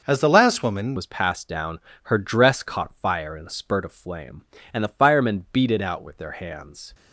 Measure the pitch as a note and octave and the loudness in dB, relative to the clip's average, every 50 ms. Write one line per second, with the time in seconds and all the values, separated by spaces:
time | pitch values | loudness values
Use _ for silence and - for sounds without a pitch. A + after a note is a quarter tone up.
0 | _ - C#3 C3 - D3+ D#3 G#3 B3 B3 - - - A#2 G2+ G2 G#2 B2+ C#3 G2+ | _ 0 0 2 4 6 6 6 6 4 2 0 -2 -2 -2 -2 -4 -4 -4 -6
1 | - _ - - F#2 F2+ F2+ - - - E2+ D#2 D#2 D#2+ E2 - _ - - _ | -8 _ -4 -2 0 0 0 -4 -8 -8 -6 -6 -6 -6 -8 -10 _ -20 -20 _
2 | _ - A#2 G#2+ G2 - - A2+ B2 C3 C3 - - - - - D#2+ D2+ - _ | _ 0 0 0 0 0 4 6 6 6 6 2 -8 -8 -6 -6 -6 -6 -10 _
3 | - F#2+ F2+ E2+ D#2 D2+ D#2+ D#2 E2 - - - - _ G2+ G2 F2+ E2 _ - | -2 -2 -2 -2 -4 -10 -12 -12 -12 -12 -14 -14 -4 _ -2 -2 -2 -6 _ -14
4 | _ F2+ F2 E2 D2 B1 - - _ _ - - - - - A#2 A2 G#2+ _ _ | _ -10 -10 -10 -10 -14 -16 -20 _ _ -20 -20 -20 -8 -4 -4 -4 -4 _ _
5 | C3+ D3 D3+ C#3+ B2+ A#2 G#2 F#2+ F2+ _ - C3 C3 A#2+ A2+ G2+ G2 F#2 F2 D#2 | 4 6 6 6 4 2 0 -2 -6 _ 0 0 2 2 2 0 0 -4 -6 -8
6 | - D#2 D#2 - E2+ D2 - - F#2 E2+ D#2 D2 C#2 C#2+ C#2+ - - - - _ | -10 -16 -14 -12 -12 -12 -10 -12 -12 -12 -12 -12 -14 -18 -20 -20 -20 -20 -20 _
7 | _ _ | _ _